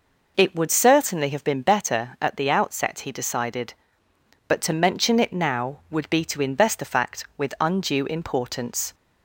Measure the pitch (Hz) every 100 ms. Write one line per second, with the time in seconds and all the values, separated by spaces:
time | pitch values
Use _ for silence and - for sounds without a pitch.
0 | _ _ _ - 190 165 160 - 240 285
1 | - 170 143 143 - 135 127 208 - 117
2 | 120 - - - 139 170 - - - -
3 | 139 123 - 127 120 123 120 - _ _
4 | _ _ _ _ _ - - 160 180 190
5 | - 233 233 180 156 123 123 143 _ 156
6 | 143 160 165 147 135 135 220 - - 131
7 | - - - - 139 - 156 190 175 139
8 | 135 160 - 135 120 - 120 - - _
9 | _ _